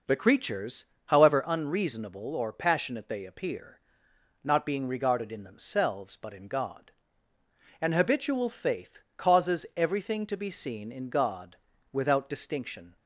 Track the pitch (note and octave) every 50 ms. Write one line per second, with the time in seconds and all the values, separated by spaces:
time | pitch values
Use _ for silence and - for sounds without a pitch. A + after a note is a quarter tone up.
0 | _ - C3+ - - A3+ C#4 C4 - - G#2+ F#2+ G2+ A#2+ - - - _ _ _
1 | _ - D3+ D3 D3+ D3+ C#3+ C#3 - E3+ E3 E3 D#3 C#3+ D#3+ G#3 G3+ D3 G#2+ A2
2 | A2 G2 F2+ G2 G#2+ C3 D#3+ C#3 A#2 A2 - - - F3 E3 D3 - - B2 A2+
3 | - - A2+ G2+ F#2+ F#2 _ - - - - E2+ - - - _ _ _ _ _
4 | _ _ _ _ _ _ _ _ - C#3 D3 D3 - D3+ C#3+ C#3 C3+ B2+ B2+ A#2+
5 | C3 C3 B2 A#2+ A2+ G#2+ A2+ G#2 G2 F#2+ F#2+ - - - - G#3 F#3 B2+ G2 G2
6 | G2 - - - - G#2+ G2+ F#2+ G2 G2 - C3+ B2+ F#2+ E2+ - _ - _ _
7 | _ _ _ _ _ _ _ _ _ _ _ _ _ - - _ D#3+ E3 D#3+ E3+
8 | F3+ - C4+ D4 - - C#4 B3+ B3 A#3 - - - D#3 A#2+ F2+ F2+ - - -
9 | _ _ _ - - F3+ F3+ F3+ F3 F3+ F3 E3 - - _ F3 E3+ D#3 F#3+ G#3
10 | F#3 - A3 G#3+ G#3+ G#3 G#3 F#3 G3+ G3 F3+ - - C#3 A#2 G#2+ G#2 A2 B2 C3
11 | C3 B2+ B2 C#3+ C3 A2+ F#2+ F2+ F2+ F2+ - _ _ _ _ _ _ _ - C3+
12 | C3+ C#3+ C#3 C#3 C3+ - D3 C3+ - - D#3 C#3 A#2 - - - F2 F2 - _
13 | _